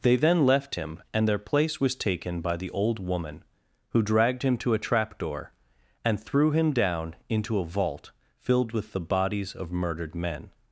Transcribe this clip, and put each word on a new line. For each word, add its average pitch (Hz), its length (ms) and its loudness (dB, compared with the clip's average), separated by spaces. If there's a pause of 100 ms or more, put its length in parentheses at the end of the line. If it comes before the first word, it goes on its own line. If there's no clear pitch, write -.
They 123 140 6
then 151 320 4
left 135 280 2
him, 80 280 -6 (120)
and 110 140 4
their 104 120 2
place 151 420 0
was 135 120 2
taken 87 460 -2
by 85 160 -2
the 87 140 -6
old 107 300 -2
woman, 85 440 -4 (460)
who 117 120 2
dragged 110 420 2
him 127 160 2
to 120 140 0
a 104 60 0
trapdoor 82 720 -4 (540)
and 107 140 2
threw 147 320 2
him 160 200 2
down 87 440 0 (120)
into 110 320 0
a 87 60 -2
vault 85 460 -4 (260)
filled 123 340 0
with 110 200 -4
the 92 100 -4
bodies 95 540 -2
of 87 160 -8
murdered 85 420 -4
men. 85 380 -6 (200)